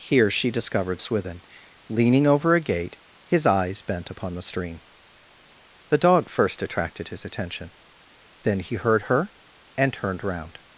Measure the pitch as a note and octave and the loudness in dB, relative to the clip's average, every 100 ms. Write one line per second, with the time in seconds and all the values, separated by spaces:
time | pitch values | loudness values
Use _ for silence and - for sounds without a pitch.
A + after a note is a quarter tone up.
0 | - C#3 G#2 - B2 A#2 - G#2 F#2 F2+ | 4 4 4 2 0 0 0 -2 -2 -4
1 | - G#2+ F#2 F2 - - - - - A2 | -2 -2 -4 -12 -16 -20 -20 -20 -4 2
2 | A#2+ C3 D3 C#3+ E3 E3+ D3+ F2 F2 - | 4 6 4 4 4 0 0 -4 -4 -12
3 | - - - E3+ D3 G2 F#2 F#2+ - F2 | -20 -20 -2 2 4 2 0 -4 -4 -6
4 | E2+ - F#2 F2 - - F2 E2 - - | -6 -10 -8 -6 -6 -6 -6 -10 -18 -20
5 | - - - - - - - - - D3 | -20 -20 -20 -20 -20 -20 -20 -20 -2 2
6 | F3 F3+ - - G2+ - F#2+ - E2+ - | 6 4 2 0 0 0 -4 -4 -4 -6
7 | F2 F2+ - - F2 - D#2+ - - - | -10 -10 -10 -8 -6 -8 -14 -18 -20 -20
8 | - - - - - G2 F2+ A2 A#2 A2 | -20 -20 -20 -4 -2 -2 -4 -2 2 0
9 | - B2+ G3 - - - - - C3+ - | 2 0 0 -10 -20 -20 -12 -2 -2 0
10 | G2 F#2 G2+ E2+ D#2+ - - | -4 -2 -4 -6 -10 -18 -20